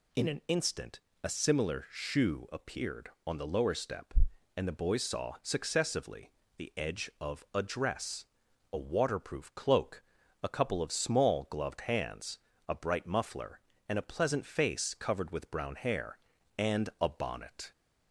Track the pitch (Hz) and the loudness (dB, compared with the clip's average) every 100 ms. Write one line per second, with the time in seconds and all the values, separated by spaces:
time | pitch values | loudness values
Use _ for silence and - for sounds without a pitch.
0 | _ - 165 147 - 175 - - 62 - | _ 0 0 -2 0 0 0 -4 -10 -14
1 | _ _ - - - 147 98 67 - - | _ _ -6 0 4 4 4 0 -6 -8
2 | - 143 110 69 - - - - 117 60 | 0 4 4 2 -6 -10 -8 -4 -4 -6
3 | - _ - 80 73 98 117 82 - - | -12 _ -6 -4 0 2 2 0 -6 -10
4 | - - - - _ - 92 76 85 117 | 2 6 6 4 _ -4 -2 0 0 0
5 | - 62 62 - - 143 - 160 156 - | 0 -4 -6 -8 -4 -4 0 0 0 -4
6 | - 53 - _ _ - 82 - 78 - | -6 -14 -16 _ _ -12 -10 -4 -4 -4
7 | - _ 73 73 - 98 101 120 131 - | -8 _ -6 -6 -4 -2 -2 -2 -2 -2
8 | - - - _ _ _ _ 78 67 90 | -6 -8 -12 _ _ _ _ -8 0 2
9 | 127 98 - 65 - - - 127 - - | 2 0 -4 -10 -10 -4 6 6 4 -14
10 | _ _ _ _ 98 - - 90 80 - | _ _ _ _ -4 0 0 2 0 -2
11 | - 120 135 73 69 76 71 - - 117 | 2 6 6 4 -2 -4 -4 -4 0 0
12 | 64 52 - - _ _ - 76 82 87 | 0 -6 -12 -12 _ _ -6 -4 0 0
13 | 87 104 - - 53 - _ _ - 104 | 2 0 0 -6 -8 -12 _ _ -2 -2
14 | - - 160 143 - - 139 73 - - | -2 0 2 2 -2 2 2 2 -4 -4
15 | - 98 82 80 - 78 71 71 123 95 | 0 0 0 -4 -4 -4 -4 -4 -2 0
16 | 57 - _ _ _ - 107 107 107 _ | -4 -12 _ _ _ 0 2 2 0 _
17 | 82 - 64 60 58 - - _ _ _ | 0 0 -6 -6 -10 -14 -16 _ _ _
18 | _ | _